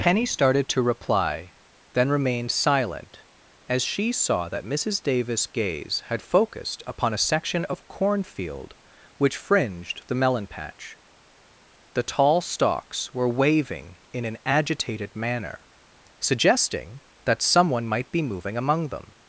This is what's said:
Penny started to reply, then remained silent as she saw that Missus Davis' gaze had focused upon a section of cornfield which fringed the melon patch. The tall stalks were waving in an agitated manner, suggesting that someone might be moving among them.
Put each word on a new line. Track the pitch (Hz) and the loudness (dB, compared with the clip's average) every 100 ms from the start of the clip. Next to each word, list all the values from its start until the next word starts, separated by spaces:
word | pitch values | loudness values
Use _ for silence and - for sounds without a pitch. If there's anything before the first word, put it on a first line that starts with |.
Penny | 175 196 | 2 2
started | 240 - 131 135 135 | 0 2 4 4 2
to | - | 0
reply, | 120 117 - 104 82 78 90 - - _ _ | 0 0 0 2 2 -4 -8 -20 -20 _ _
then | 123 131 | 0 2
remained | 143 127 123 120 | 2 0 -2 -2
silent | - 156 139 110 73 - - - _ - - - | 0 2 2 0 -6 -12 -20 -20 _ -20 -20 -2
as | 127 | -2
she | - - 220 | 0 -2 -2
saw | 240 - 101 85 | 0 2 0 0
that | 98 | -6
Missus | 87 147 220 202 | -4 -2 -2 -2
Davis' | 143 127 117 113 | 0 0 0 -2
gaze | - 120 101 78 - - - | -2 -2 -2 -4 -6 -8 -4
had | - | -6
focused | - 185 - - - - - | 2 2 2 -4 -10 -10 -12
upon | - 117 | -2 -2
a | 110 | 0
section | - 160 - 175 | 0 0 0 -4
of | 170 139 - | -2 -6 -8
cornfield | - 196 202 185 - 87 69 - - - - - - | -2 0 0 -2 -6 -6 -6 -12 -18 -20 -20 -20 0
which | 139 - | 0 0
fringed | - 196 120 87 87 - - | 2 2 2 -4 -10 -12 -4
the | |
melon | 127 131 123 101 | 0 2 0 -4
patch. | - 76 - - - - _ _ _ _ _ - _ _ | -10 -12 -12 -18 -18 -20 _ _ _ _ _ -20 _ _
The | - | -4
tall | - - 143 170 | -2 2 4 4
stalks | - - 120 78 - - - | 0 0 0 0 -6 -10 -8
were | 127 123 | -2 0
waving | 120 143 156 135 80 78 92 _ | 4 4 4 0 -8 -10 -20 _
in | 127 | -6
an | 117 113 | -6 -6
agitated | 127 143 151 156 - 107 104 | 0 0 2 -2 -2 -4 -6
manner, | 107 113 123 95 - - _ - - - _ | -4 -4 -4 -6 -12 -18 _ -20 -20 -20 _
suggesting | - 123 175 247 - 85 80 123 _ _ - | 0 4 6 4 2 -2 -8 -16 _ _ -2
that | 113 | 0
someone | - 175 180 120 117 | 4 4 4 2 0
might | 110 127 | -2 0
be | 170 | -2
moving | 147 95 98 113 | -2 -2 -4 -2
among | 131 160 151 | 0 0 -2
them. | 80 - - | -6 -10 -20